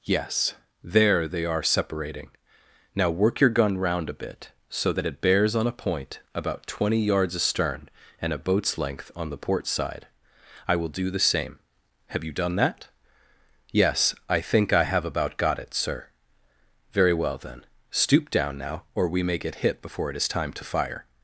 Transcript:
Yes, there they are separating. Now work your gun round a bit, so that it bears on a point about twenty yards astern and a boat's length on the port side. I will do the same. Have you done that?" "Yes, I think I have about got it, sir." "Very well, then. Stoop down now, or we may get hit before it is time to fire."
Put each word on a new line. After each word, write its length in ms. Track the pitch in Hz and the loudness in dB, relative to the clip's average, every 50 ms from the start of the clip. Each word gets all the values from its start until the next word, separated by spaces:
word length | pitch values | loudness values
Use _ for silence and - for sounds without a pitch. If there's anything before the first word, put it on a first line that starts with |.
| _ | _
Yes, 520 | - 95 82 76 - - - - - - - _ _ _ _ - | 0 -2 -2 -2 -4 -4 -2 -2 -4 -4 -8 _ _ _ _ -14
there 440 | 87 87 107 107 104 98 87 82 | 2 4 6 6 6 4 2 2
they 180 | 78 87 85 82 | 0 -2 -2 -2
are 160 | 85 80 82 | 0 -2 0
separating. 680 | 80 - - 101 87 - 80 78 76 73 76 73 69 - _ _ _ _ _ _ _ _ _ _ _ _ _ | 0 0 0 0 0 -2 -6 -6 -6 -6 -8 -10 -12 -14 _ _ _ _ _ _ _ _ _ _ _ _ _
Now 160 | 101 95 87 | 0 0 0
work 280 | 82 87 101 117 127 - | 4 4 2 2 4 4
your 120 | 139 123 | 4 4
gun 260 | 113 117 110 104 98 | 6 4 2 2 2
round 320 | 92 92 87 87 87 82 - | 0 0 0 0 0 -2 -4
a 60 | - | -6
bit, 340 | _ - 57 - _ - - _ _ _ | _ -10 -12 -12 _ -18 -20 _ _ _
so 240 | _ - - - 98 82 | _ -10 -2 -2 0 0
that 120 | 90 78 | 0 -2
it 160 | 82 71 _ | -2 -4 _
bears 340 | - 92 95 101 107 107 104 | 2 4 4 6 4 2 2
on 120 | 113 110 | 0 0
a 100 | 120 117 | -2 -4
point 440 | - - 104 85 73 67 _ - - _ _ _ | -2 -4 -4 -2 -2 -6 _ -14 -18 _ _ _
about 320 | 85 78 80 73 - - | -6 -4 -4 -6 -6 -10
twenty 340 | - - - 107 104 113 113 | -14 -4 0 0 2 2 2
yards 360 | 107 104 101 98 95 90 90 | 2 2 4 2 2 0 -2
astern 540 | 87 - - - - 85 76 71 71 76 - _ _ - - _ _ | -2 -2 -2 0 0 0 0 -2 -6 -12 -18 _ _ -20 -20 _ _
and 140 | - 82 78 | -4 -4 -4
a 60 | 73 | -2
boat's 380 | - 90 92 101 101 - - | 0 2 2 2 0 -2 -4
length 340 | - 76 67 69 67 - - - | -2 -4 -4 -4 -8 -14 -16 -8
on 140 | 87 82 78 | -6 -6 -6
the 80 | 73 | -6
port 300 | - - - 95 90 - | -6 -2 -2 -2 -2 -2
side. 400 | - - - 69 69 69 69 - _ _ _ _ _ _ _ - - - - - | -4 -4 -4 -4 -4 -6 -10 -16 _ _ _ _ _ _ _ -20 -20 -20 -10 -2
I 80 | - 90 | 0 0
will 140 | 87 82 80 | 0 0 -2
do 220 | 76 92 92 92 | -2 -2 -2 -2
the 80 | 90 95 | 0 0
same. 380 | - - - 82 67 - 76 _ _ _ _ _ _ _ _ _ _ | 0 0 0 0 -2 -4 -10 _ _ _ _ _ _ _ _ _ _
Have 160 | _ - 82 80 | _ -6 -6 -6
you 80 | 80 | -4
done 240 | 73 90 87 90 90 | -4 -2 -2 0 2
that?" 320 | 98 117 160 - - - - _ _ _ _ _ _ _ _ _ _ _ _ _ _ _ _ | 2 2 0 0 -6 -20 -20 _ _ _ _ _ _ _ _ _ _ _ _ _ _ _ _
"Yes, 440 | - 107 95 80 73 - - - - - _ | 2 4 4 4 2 0 -2 -2 -2 -6 _
I 140 | - 90 85 | -2 -2 -2
think 320 | - - - 110 104 92 101 | 0 2 2 2 4 4 4
I 120 | 87 80 | 2 4
have 200 | - 95 90 80 | 4 0 0 0
about 320 | 85 71 - 76 73 - | 0 -2 -2 -2 -2 -2
got 220 | - 85 78 71 - | 0 0 0 0 -2
it, 160 | - - - | -6 -8 -6
sir." 320 | - - - 71 62 - - _ _ _ _ _ _ _ _ _ _ _ _ _ _ _ _ | -6 -4 -4 -6 -6 -8 -16 _ _ _ _ _ _ _ _ _ _ _ _ _ _ _ _
"Very 220 | - 104 92 90 87 | 2 4 4 4 4
well, 240 | 82 80 71 67 | 2 0 -2 -4
then. 260 | 67 - 62 62 60 - _ _ _ _ _ | -6 -10 -14 -14 -16 -18 _ _ _ _ _
Stoop 400 | - - - - 135 160 147 - | -4 -4 2 4 4 4 4 2
down 260 | - 95 71 73 71 | 0 0 0 0 -4
now, 280 | 69 69 69 76 80 - _ _ | -6 -6 -6 -6 -8 -10 _ _
or 100 | 107 92 | 0 0
we 160 | 85 85 90 | 2 2 0
may 160 | 90 90 87 | 0 0 -2
get 180 | 85 - 80 - | -2 -4 -6 -6
hit 260 | - - 107 - _ | 0 0 -2 -2 _
before 280 | - - - - 80 73 | -12 -12 -6 -4 -4 -4
it 60 | 71 | -4
is 140 | 67 - - | -4 -4 -2
time 240 | - 87 78 73 - | -2 -2 -4 -4 -6
to 100 | - - | -10 -10
fire." 400 | - - 82 73 - - - - _ _ _ | -4 -2 -2 -2 -2 -6 -12 -14 _ _ _